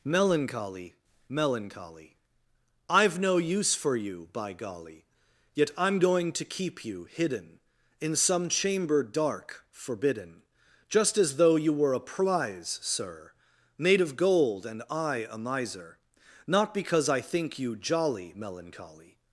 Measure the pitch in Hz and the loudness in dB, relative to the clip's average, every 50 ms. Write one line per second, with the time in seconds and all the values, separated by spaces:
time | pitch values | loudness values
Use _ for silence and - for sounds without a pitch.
0 | _ 139 160 185 202 196 175 156 139 113 123 117 104 98 95 92 90 87 _ _ | _ 0 2 2 4 4 2 2 0 -4 -6 -6 -8 -8 -10 -12 -14 -16 _ _
1 | _ _ _ _ _ _ 131 151 156 143 123 113 104 98 - 104 90 82 82 80 | _ _ _ _ _ _ -2 0 0 0 0 -2 -4 -10 -12 -14 -16 -16 -18 -20
2 | 80 78 _ _ _ _ _ _ _ _ _ _ _ _ _ _ _ - 170 190 | -20 -20 _ _ _ _ _ _ _ _ _ _ _ _ _ _ _ 2 4 6
3 | 214 202 160 180 196 190 185 175 170 165 185 208 196 - - - - 147 127 117 | 6 4 2 2 2 4 4 4 2 2 0 0 2 0 0 0 0 0 0 0
4 | 104 101 92 87 82 85 - 120 107 104 92 90 110 101 90 87 82 80 80 80 | -2 -6 -8 -10 -14 -10 -8 -8 -6 -6 -8 -8 -10 -10 -10 -10 -14 -16 -18 -20
5 | _ _ _ _ _ _ _ _ _ _ _ 143 147 - - - 180 190 196 190 | _ _ _ _ _ _ _ _ _ _ _ 2 2 2 2 0 0 2 4 4
6 | 165 185 180 180 175 170 147 - 165 - - - 190 165 - - - 113 98 90 | 4 4 4 2 2 0 -4 -4 -8 -8 -6 -4 -4 -4 -6 -8 -8 -8 -8 -8
7 | 85 - - - 165 160 127 101 85 - - _ _ _ _ _ _ _ _ _ | -10 -10 -4 -2 -2 -2 -2 -4 -8 -14 -20 _ _ _ _ _ _ _ _ _
8 | 165 156 160 - - - 185 175 180 160 - - - 196 196 190 180 147 151 147 | -4 -2 0 0 2 2 2 0 0 -2 -2 -2 0 0 -2 -2 0 2 2 2
9 | 127 107 104 156 156 143 110 92 - - - - _ _ _ - - - 120 98 | 2 0 -2 0 0 0 -2 -4 -10 -14 -18 -18 _ _ _ -16 -8 -8 -6 0
10 | 135 143 127 107 90 85 82 87 _ _ _ _ _ _ _ _ _ _ - 214 | 0 0 0 -2 -8 -14 -18 -20 _ _ _ _ _ _ _ _ _ _ 2 4
11 | 214 202 - 208 190 147 135 135 170 165 165 156 151 160 151 147 147 139 131 120 | 4 4 4 4 2 2 4 6 6 6 6 6 4 2 2 4 2 2 2 0
12 | - - - - 190 190 185 170 139 107 95 90 82 - - - - - - - | -2 -6 -2 -2 0 2 2 0 0 -2 -6 -10 -8 -8 -8 -8 -4 -4 -4 -4
13 | 107 90 82 78 78 - _ _ _ _ _ _ _ _ _ - 147 180 196 202 | -4 -8 -10 -14 -18 -20 _ _ _ _ _ _ _ _ _ -2 4 4 6 6
14 | 180 151 135 120 170 196 185 175 147 117 101 95 92 117 110 110 117 - 147 160 | 4 0 0 2 2 4 6 6 4 4 2 -4 -8 -10 -10 -10 -8 -6 -4 -4
15 | 160 151 135 117 110 110 113 110 113 123 131 131 127 107 101 92 85 82 - _ | -2 -2 -2 -4 -6 -8 -8 -8 -6 -4 -4 -4 -4 -6 -8 -12 -14 -16 -20 _
16 | _ _ _ _ _ - - - - - 175 202 214 214 - 202 180 - 175 160 | _ _ _ _ _ -20 -20 -16 -4 2 2 2 2 2 -2 -6 -2 2 0 2
17 | 143 151 139 127 - - - 170 165 143 - - 131 120 113 104 92 - 165 165 | 2 2 0 0 -2 -2 -4 -2 -2 -4 -6 -4 -4 -4 -6 -6 -4 -2 0 0
18 | 165 151 123 98 90 87 90 101 110 101 92 90 87 87 87 - 92 80 78 78 | 0 0 -2 -4 -8 -12 -12 -12 -10 -10 -10 -12 -14 -16 -16 -16 -18 -18 -18 -20
19 | 82 87 _ _ _ _ | -20 -20 _ _ _ _